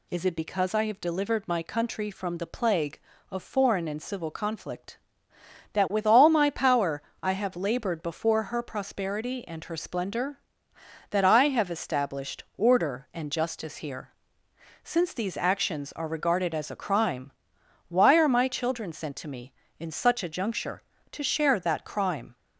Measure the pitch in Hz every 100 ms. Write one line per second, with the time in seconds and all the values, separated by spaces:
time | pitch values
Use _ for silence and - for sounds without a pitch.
0 | _ 175 180 165 156 185 185 214 220 196
1 | 175 175 196 226 190 170 - 226 226 -
2 | 214 - 180 170 170 - 233 185 151 -
3 | _ _ _ 190 - 262 262 190 165 151
4 | - 196 160 - 214 220 - 123 - -
5 | _ _ _ _ - - - 208 190 214
6 | 214 233 311 311 294 285 262 254 180 147
7 | _ _ 185 190 202 175 196 240 208 165
8 | 170 - 226 220 202 240 240 214 190 -
9 | 190 202 233 254 - 160 - 160 - 180
10 | 185 226 277 277 _ _ _ _ - -
11 | - 202 185 226 294 254 180 170 - 147
12 | 143 139 135 - - - 226 247 160 131
13 | - 170 151 156 165 - 156 - 151 131
14 | 135 _ _ _ _ _ - - - 330
15 | 349 - 202 - 180 196 - 151 139 -
16 | 160 156 170 180 180 160 147 127 - 196
17 | 214 127 131 _ _ _ _ _ _ 175
18 | 214 330 311 240 254 - 247 247 196 -
19 | 151 - 156 127 120 _ _ _ 165 -
20 | 240 240 170 156 208 220 143 95 _ _
21 | _ - 277 - 294 214 175 151 - -
22 | 190 147 117 - _